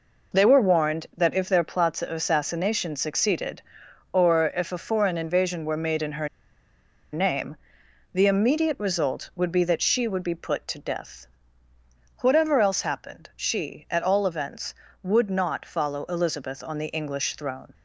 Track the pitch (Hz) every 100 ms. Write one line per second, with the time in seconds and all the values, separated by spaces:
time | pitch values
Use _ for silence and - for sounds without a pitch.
0 | _ _ _ 190 208 277 196 170 151 160
1 | - - 170 190 180 180 165 185 170 -
2 | - 160 - 156 151 165 190 226 165 147
3 | - - 214 175 - - _ - - -
4 | _ 185 175 165 160 - 175 175 - 220
5 | 202 170 160 180 180 175 156 156 160 160
6 | 151 147 151 _ _ _ _ _ _ _
7 | _ 156 185 139 - - _ _ _ _
8 | _ 185 196 196 226 302 320 285 202 175
9 | 143 131 - - 175 180 170 170 - -
10 | 233 190 175 170 - 147 - - - 127
11 | - - - _ _ _ _ _ _ _
12 | _ _ 247 302 311 277 202 190 170 139
13 | - - 160 - - 220 156 151 _ 170
14 | 180 202 196 160 139 - - - - _
15 | 185 220 202 190 175 139 - 175 147 143
16 | - 175 170 147 135 135 - 151 156 156
17 | 151 139 - - 147 131 - -